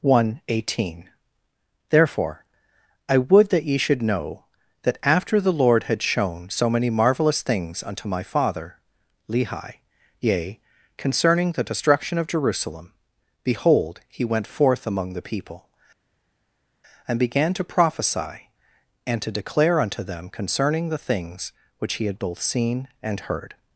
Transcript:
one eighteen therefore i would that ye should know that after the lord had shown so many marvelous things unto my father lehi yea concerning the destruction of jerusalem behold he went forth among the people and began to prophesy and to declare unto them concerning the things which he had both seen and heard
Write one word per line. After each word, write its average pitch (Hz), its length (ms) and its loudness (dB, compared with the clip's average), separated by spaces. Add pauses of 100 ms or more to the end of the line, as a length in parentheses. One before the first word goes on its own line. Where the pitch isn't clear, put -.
one 117 460 4
eighteen 92 640 -4 (800)
therefore 120 520 2 (640)
i 135 120 4
would 190 300 6
that 170 160 0
ye 143 120 0
should 131 240 0
know 87 440 -2 (360)
that - 220 0
after 175 360 2
the 185 140 2
lord 123 300 4
had 113 180 -2
shown 90 480 -2
so 117 220 0
many 120 180 0
marvelous 127 540 2
things 87 400 -4
unto 104 240 -8
my 92 160 -2
father 90 560 -4 (500)
lehi 113 460 -4 (440)
yea 98 400 0 (380)
concerning 170 540 2
the 131 120 -4
destruction - 540 0
of 165 80 -2
jerusalem 92 680 -4 (500)
behold 110 640 2
he - 180 -4
went 110 220 0
forth 131 400 2
among 95 260 -2
the 90 80 -6
people - 480 -10 (1400)
and 120 100 0
began 139 360 2
to 180 100 -4
prophesy - 840 -2 (560)
and 117 160 -2
to 110 100 -6
declare 151 480 2
unto 104 240 -2
them 90 240 -8
concerning 151 640 -2
the 160 80 -4
things 90 560 -6 (240)
which - 160 -4
he 113 100 -4
had 101 140 -2
both 90 220 -4
seen 123 480 -2 (140)
and 107 180 -4
heard - 340 -8 (220)